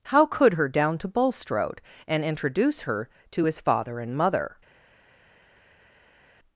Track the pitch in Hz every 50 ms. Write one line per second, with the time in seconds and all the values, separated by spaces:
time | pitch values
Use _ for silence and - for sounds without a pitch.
0 | _ - 254 294 311 302 - - 285 233 180 160 151 131 135 147 147 156 165 160
1 | - 190 - 240 254 262 240 - - - 117 104 90 71 - - - - - -
2 | - - 156 156 151 160 156 151 - 143 131 175 240 294 294 - - 139 110 104
3 | 113 - _ - _ _ - - 165 160 151 - - 147 120 113 113 123 120 120
4 | 120 117 123 143 160 190 170 101 73 - - _ _ _ _ _ _ _ _ _
5 | _ _ _ _ _ _ _ _ _ _ _ _ _ _ _ _ _ _ _ _
6 | _ _ _ _ _ _ _ _ _ _ _